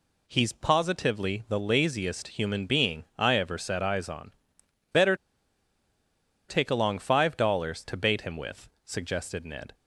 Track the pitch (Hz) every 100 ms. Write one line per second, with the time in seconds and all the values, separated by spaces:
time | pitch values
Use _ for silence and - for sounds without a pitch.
0 | _ _ _ 131 117 - - 156 165 180
1 | 135 104 95 104 113 104 101 123 160 117
2 | 92 85 - - 104 101 95 147 113 80
3 | - - 113 120 87 85 - 92 95 98
4 | 87 78 95 _ _ _ _ _ _ 160
5 | 190 185 _ _ _ _ _ _ _ _
6 | _ _ _ _ _ - 135 123 107 98
7 | - 131 160 - 110 98 82 80 - 92
8 | 110 107 95 80 62 - - _ - -
9 | 87 92 - 87 82 69 - -